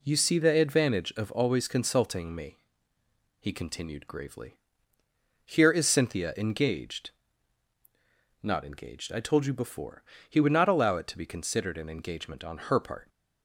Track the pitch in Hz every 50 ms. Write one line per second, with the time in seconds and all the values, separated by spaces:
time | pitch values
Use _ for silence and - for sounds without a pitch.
0 | _ 139 151 147 - - 180 170 151 165 151 160 160 143 - 160 156 139 117 92
1 | 85 - - - 107 - - 117 123 123 127 127 - - - 127 117 - - 131
2 | 110 - - 92 85 85 82 82 76 - - _ _ _ _ _ _ _ _ _
3 | _ _ _ _ _ _ _ _ _ 107 87 - 87 80 - - 85 80 76 71
4 | - - - 69 71 67 - - 58 - _ _ _ _ _ _ _ _ _ _
5 | _ _ _ _ _ _ _ _ _ - - - 156 160 160 175 147 - - 143
6 | 127 - - 92 85 80 - 95 104 110 107 - 147 131 92 71 57 - - -
7 | - - _ _ _ _ _ _ _ _ _ _ _ _ _ _ _ _ _ _
8 | _ _ _ _ _ _ _ _ - 107 95 76 71 73 71 - - 60 60 -
9 | - - - 113 110 - 151 151 135 135 135 123 123 - - - 76 - - -
10 | _ - - - - _ - 156 147 147 147 165 180 202 190 156 120 104 92 85
11 | - - - 82 82 - - 85 80 - - 113 95 95 80 80 80 80 80 78
12 | - 90 85 80 - - 73 - - 82 82 78 - - 135 117 - - - -
13 | - _ _ _ _ _ _ _